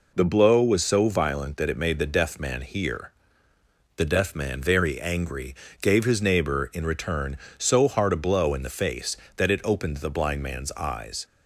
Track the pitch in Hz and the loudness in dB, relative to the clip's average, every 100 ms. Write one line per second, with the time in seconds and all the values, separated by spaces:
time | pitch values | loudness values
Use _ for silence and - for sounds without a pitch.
0 | _ - 87 104 107 120 120 95 - 101 | _ 0 2 6 6 6 4 2 2 2
1 | 110 92 76 71 69 73 76 65 82 76 | 2 2 0 -2 -6 -4 -4 -2 -2 -2
2 | 76 87 80 - 73 62 65 101 78 57 | 0 0 -2 -4 -8 -8 -8 -6 -6 -8
3 | - _ _ _ _ _ _ _ _ - | -14 _ _ _ _ _ _ _ _ -4
4 | 76 90 98 78 69 64 85 92 85 64 | 0 0 0 -6 -6 -4 2 2 2 -2
5 | 85 87 82 69 67 - - - - 104 | -4 -2 -4 -6 -10 -14 -20 -2 2 4
6 | 113 110 104 90 71 71 65 85 80 78 | 4 2 4 2 2 -2 -4 -4 -4 -4
7 | - 78 69 69 - - - 127 139 - | -4 -4 -4 -8 -14 -6 2 4 4 4
8 | 101 85 87 95 78 69 65 - 90 62 | 2 2 2 2 2 0 -6 -4 -4 -4
9 | - - - - 95 98 - 104 90 71 | -8 -10 -14 -2 0 0 0 -2 -2 -4
10 | 80 76 76 71 67 64 67 - 73 57 | -4 -2 -2 -2 -6 -8 -10 -6 -6 -6
11 | 53 - - _ | -10 -12 -12 _